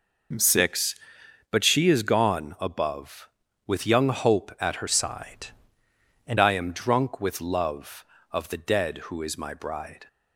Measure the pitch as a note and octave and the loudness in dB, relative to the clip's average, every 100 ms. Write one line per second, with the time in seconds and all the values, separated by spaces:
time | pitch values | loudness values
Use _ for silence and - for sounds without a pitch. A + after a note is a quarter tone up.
0 | _ _ _ A2+ - - F2 - - - | _ _ _ 0 4 4 2 0 -4 -6
1 | - - - _ _ A2 - D3 F3 C#3 | -20 -20 -20 _ _ 0 2 4 4 4
2 | G#2 A2 A2+ F2 D2+ - F#2+ E2+ D2+ C#2+ | 4 4 4 0 -6 -8 -8 -4 -4 -4
3 | D2 - - _ _ _ - G2 G#2 A#2 | -12 -20 -20 _ _ _ -6 -4 2 4
4 | C3+ A#2 B2 G2+ - - F2+ - F#2+ - | 4 2 2 2 0 -6 -6 -4 -2 -2
5 | D#2+ - - - - - _ _ _ _ | -2 -10 -16 -16 -20 -20 _ _ _ _
6 | _ _ - G#2+ G2+ F#2+ F2+ E2+ B2 A#2+ | _ _ -4 4 4 2 -4 -4 0 2
7 | C3 - G2 - E2+ F2+ E2 D2 - - | 2 -2 -4 -2 -2 0 -2 -4 -12 -20
8 | _ _ _ F2 E2 E2+ E2 G#2 E2+ D2 | _ _ _ -6 -4 -10 0 0 0 -6
9 | - E2+ D#2 E2 D2 D2+ D2+ D2+ D#2 D2+ | -10 -8 -8 -8 -10 -8 -8 -8 -12 -18
10 | - _ _ | -20 _ _